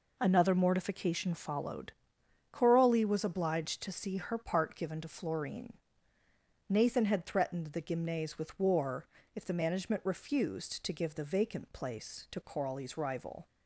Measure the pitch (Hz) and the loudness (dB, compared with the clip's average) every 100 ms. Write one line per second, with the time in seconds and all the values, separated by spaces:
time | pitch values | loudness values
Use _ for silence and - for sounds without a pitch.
0 | _ _ 185 185 175 185 180 180 - 180 | _ _ 6 6 6 4 4 2 -2 -4
1 | 175 170 185 165 - 143 143 - - _ | -2 -2 -2 -4 -4 -6 -4 -8 -12 _
2 | _ _ _ _ _ - 240 247 254 233 | _ _ _ _ _ 2 6 8 8 6
3 | 214 202 202 180 165 160 156 - - - | 2 0 0 0 0 0 -4 -8 -8 -8
4 | 202 190 - 226 - 170 160 - 156 160 | -6 -6 -4 -6 0 2 2 -4 -6 -6
5 | 160 - 165 160 139 92 - - _ _ | -8 -8 -4 -2 -4 -8 -12 -16 _ _
6 | _ _ _ _ _ _ _ 202 240 247 | _ _ _ _ _ _ _ 4 4 4
7 | 214 196 - 196 - 175 156 156 - 165 | 2 2 0 0 0 -2 -4 -8 -4 -2
8 | 165 165 156 - 156 - 190 175 139 131 | -2 -2 -4 -6 -10 0 2 4 2 -4
9 | - - _ - - 175 165 185 - 214 | -8 -20 _ -12 -4 -2 0 -2 -2 -2
10 | 196 180 - 285 170 95 - - - 165 | 0 -4 -2 0 0 -2 -8 -8 -8 -4
11 | 160 156 147 185 220 160 - - 131 113 | -4 -4 -2 0 0 -2 -10 -10 -8 -8
12 | - - - - - 156 135 131 127 - | -12 -16 -10 -12 -8 -6 -4 -4 -8 -6
13 | 143 131 - - - _ | -4 -4 -8 -12 -16 _